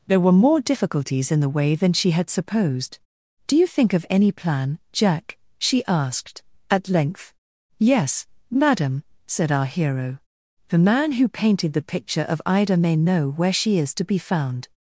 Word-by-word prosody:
There 190 Hz, -1 st, +4 dB
were 185 Hz, 0 st, +4 dB
more 270 Hz, +13 st, +6 dB
difficulties 155 Hz, -, -2 dB
in 155 Hz, -, +2 dB
the 145 Hz, -2 st, +1 dB
way 145 Hz, +2 st, 0 dB
than 180 Hz, +2 st, +2 dB
she 175 Hz, +2 st, +2 dB
had 170 Hz, 0 st, -1 dB
supposed. 175 Hz, -, -1 dB, 0.5 s
"Do 280 Hz, -, +1 dB
you 345 Hz, +4 st, +6 dB
think 260 Hz, -, +1 dB
of 170 Hz, -3 st, 0 dB
any 200 Hz, +1 st, +4 dB
plan, 145 Hz, -4 st, -4 dB
Jack?" 185 Hz, -8 st, -1 dB, 0.2 s
she 255 Hz, -3 st, +1 dB
asked, 140 Hz, -10 st, -3 dB, 0.3 s
at 195 Hz, -1 st, +1 dB
length. 170 Hz, -1 st, -2 dB, 0.4 s
"Yes, 225 Hz, -, +2 dB, 0.2 s
madam," 225 Hz, -, +1 dB, 0.2 s
said 160 Hz, -5 st, -1 dB
our 135 Hz, -1 st, +1 dB
hero. 135 Hz, -4 st, -4 dB, 0.5 s
"The 175 Hz, -, +1 dB
man 250 Hz, -, +3 dB
who 260 Hz, -1 st, +2 dB
painted 195 Hz, -9 st, 0 dB
the 155 Hz, -, -1 dB
picture 165 Hz, 0 st, -4 dB
of 160 Hz, +1 st, -4 dB
Ida 190 Hz, 0 st, +2 dB
may 170 Hz, -1 st, +2 dB
know 160 Hz, -3 st, +1 dB
where 175 Hz, +6 st, -1 dB
she 200 Hz, +1 st, +1 dB
is 145 Hz, -3 st, -1 dB
to 190 Hz, -, -3 dB
be 190 Hz, +2 st, -1 dB
found." 140 Hz, -9 st, -4 dB
175 Hz, 175 wpm, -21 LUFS, 150-200 Hz, 0.5 s, more